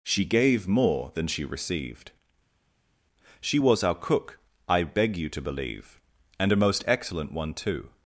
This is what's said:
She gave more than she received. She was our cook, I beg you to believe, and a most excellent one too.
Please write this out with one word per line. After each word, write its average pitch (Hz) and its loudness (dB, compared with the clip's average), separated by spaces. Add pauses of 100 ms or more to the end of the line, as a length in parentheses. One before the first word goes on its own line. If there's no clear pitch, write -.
She - -2
gave 113 2
more 92 2
than 82 -4
she 76 -6
received. 69 -8 (1300)
She - -2
was 131 4
our 87 2
cook, - -2 (280)
I 90 4
beg 104 0
you 78 -4
to 73 -8
believe, 65 -8 (400)
and 98 4
a 104 6
most 101 2
excellent 90 -2
one 78 -6
too. - -6 (200)